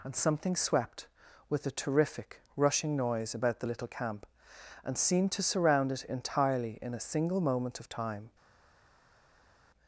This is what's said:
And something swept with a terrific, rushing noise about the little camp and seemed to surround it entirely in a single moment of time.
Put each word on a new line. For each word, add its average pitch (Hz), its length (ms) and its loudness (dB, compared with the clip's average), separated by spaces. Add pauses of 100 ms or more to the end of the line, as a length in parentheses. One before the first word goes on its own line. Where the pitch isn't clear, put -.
And 135 120 -10
something 165 400 0
swept - 520 -2 (420)
with 147 180 -2
a 131 40 -2
terrific, - 720 0 (160)
rushing 143 380 4
noise 120 400 0
about 117 240 2
the 123 80 -2
little 120 220 -4
camp 110 380 -6 (580)
and 131 140 -4
seemed 185 340 2
to 196 100 -4
surround 147 500 4
it 127 140 -4
entirely 127 760 0
in 120 120 -6
a 113 60 -6
single 170 400 -2
moment 127 400 0
of - 100 -16
time. 110 400 -6 (1600)